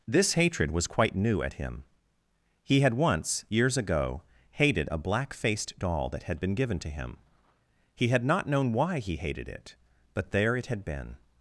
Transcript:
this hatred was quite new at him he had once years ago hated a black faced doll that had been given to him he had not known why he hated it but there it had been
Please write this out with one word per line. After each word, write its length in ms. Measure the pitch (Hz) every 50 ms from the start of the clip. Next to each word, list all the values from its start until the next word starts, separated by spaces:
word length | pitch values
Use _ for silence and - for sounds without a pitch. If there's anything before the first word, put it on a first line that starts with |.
| _
this 260 | - 113 170 202 - -
hatred 380 | 165 170 170 165 - 82 73
was 160 | 78 85 -
quite 280 | - - - 113 - -
new 260 | 92 101 117 107 82
at 120 | 64 67 -
him 300 | - 71 64 60 58 65 _ _ _ _ _ _ _ _ _ _ _ _ _ _ _ _
he 180 | - 135 139
had 120 | 139 131 113
once 520 | 123 165 160 95 80 82 - - - -
years 300 | _ 104 113 120 131 127
ago 440 | 135 107 90 87 76 67 64 64 - - _ _ _ _ _
hated 380 | _ - 151 147 110 82 73 76
a 80 | 82
black 360 | 82 78 92 101 120 139 - -
faced 440 | - - 117 107 107 - - - -
doll 300 | - 90 85 76 65 64
that 140 | - - -
had 160 | - 87 73
been 160 | 92 92 98
given 240 | 101 135 120 101 80
to 100 | - 78
him 280 | 73 80 65 60 57 - _ _ _ _ _ _ _ _ _ _ _ _ _ _ _
he 140 | - 123 113
had 140 | 127 120 117
not 240 | 135 165 202 -
known 260 | - 143 139 135 123 110
why 260 | 113 151 180 190 143
he 180 | 104 98 82
hated 320 | 71 - 78 67 - 58 -
it 260 | - - _ - - _ _ _ _ _ _ _ _
but 180 | 101 98 -
there 240 | - 101 104 113 123
it 120 | 127 117
had 180 | - 123 101 95
been 320 | - 73 69 62 58 58 - _ _ _ _